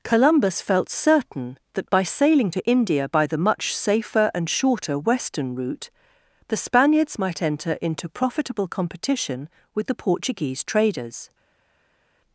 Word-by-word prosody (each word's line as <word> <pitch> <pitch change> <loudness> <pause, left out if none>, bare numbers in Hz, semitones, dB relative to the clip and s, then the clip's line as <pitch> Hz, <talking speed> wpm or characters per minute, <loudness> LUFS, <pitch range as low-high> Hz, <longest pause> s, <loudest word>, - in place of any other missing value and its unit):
Columbus 240 - +4
felt 185 -2 0
certain 140 - +1
that 195 - -5
by 190 -1 +4
sailing 280 - +3
to 185 - -4
India 185 - +2
by 155 0 +2
the 155 +1 -4
much 210 +7 +1
safer 215 +1 +1
and 165 -2 -3
shorter 230 - 0
western 150 - -2
route, 130 - -6 0.6
the 220 - -1
Spaniards 295 +4 +3
might 185 -5 -3
enter 155 +1 -1
into 165 0 -5
profitable 250 - -3
competition 175 - -4 0.2
with 215 0 -3
the 255 - -1
Portuguese 175 - -2
traders. 210 - -1
195 Hz, 130 wpm, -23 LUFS, 155-245 Hz, 0.6 s, Columbus